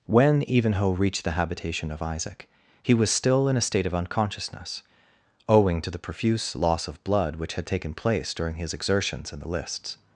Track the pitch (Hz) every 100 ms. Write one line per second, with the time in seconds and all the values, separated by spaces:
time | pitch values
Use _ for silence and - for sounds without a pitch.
0 | - 117 143 147 - 123 110 98 98 90
1 | 98 - 87 85 85 87 85 80 78 78
2 | 80 80 - - - _ _ _ - 117
3 | 107 - 127 131 139 131 - 101 92 87
4 | 87 - 104 - - - 90 - _ _
5 | _ _ _ _ - 107 95 85 92 87
6 | - 85 113 113 - 67 85 82 - 71
7 | - 101 80 80 80 - 85 95 - -
8 | 113 101 - - 82 80 82 - - 98
9 | - 67 - 73 76 85 - - - -
10 | _